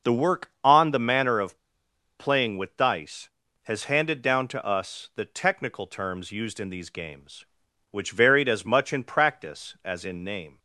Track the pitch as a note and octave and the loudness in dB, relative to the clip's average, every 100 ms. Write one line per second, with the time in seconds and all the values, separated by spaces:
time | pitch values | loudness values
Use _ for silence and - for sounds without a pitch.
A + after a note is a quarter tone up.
0 | B2 A#2+ E3 F3 - _ C3+ D3 D#3+ C3+ | 0 2 2 0 -6 _ 8 8 6 2
1 | A#2 C3 C3 A2+ F#2 _ _ _ _ _ | 2 0 2 0 -2 _ _ _ _ _
2 | _ _ - C#3 A#2 F#2+ F#2+ - C3 F#2 | _ _ 0 0 0 -4 -8 0 0 0
3 | D2 - - _ _ _ - G#2+ - C#3+ | -8 -18 -20 _ _ _ -8 -8 0 0
4 | D#3+ D3 C3 C3 B2+ - - G2 F#2 - | 0 -2 0 0 -2 -6 -2 -2 -2 -14
5 | - - G#2 - F#3 F#3+ C3 - F#2+ - | -14 -10 -10 0 0 0 -8 -8 -12 -6
6 | F#2+ F#2 F2+ G#2 A2 - F#2+ F#2 E2+ - | -6 -6 -8 -8 -8 -8 -8 -8 -10 -12
7 | E2 C#2+ C#2+ - - _ _ _ _ G2+ | -12 -14 -20 -20 -20 _ _ _ _ -8
8 | F#2+ F#2 B2 C#3 C3 G#2+ G2+ B2+ C3+ C#3 | -6 4 6 6 4 -2 2 2 2 -6
9 | A#2+ - D3+ - D#2 D2+ - - F#2+ F2 | -2 2 2 0 -14 -14 -16 -12 -8 -6
10 | F#2+ F2+ F#2 G2+ D#2 C2+ | -6 -8 -8 -8 -10 -18